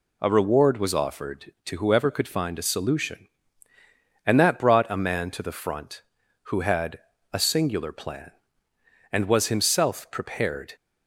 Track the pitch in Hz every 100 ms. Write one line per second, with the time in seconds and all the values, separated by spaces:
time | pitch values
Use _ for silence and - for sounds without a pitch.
0 | _ _ 104 107 98 123 143 120 98 87
1 | 69 - 71 69 - _ - 90 104 110
2 | 143 - - 98 87 82 - 98 98 151
3 | - - 98 _ _ _ _ _ _ _
4 | _ _ - 127 175 131 127 113 113 98
5 | 95 90 87 - 87 - 87 76 71 -
6 | _ _ _ _ - 101 92 87 82 -
7 | _ _ _ - - 156 156 101 78 -
8 | - 69 71 _ _ _ _ _ _ _
9 | _ 104 98 113 - 110 - - 151 -
10 | - - - - 107 71 67 - _ _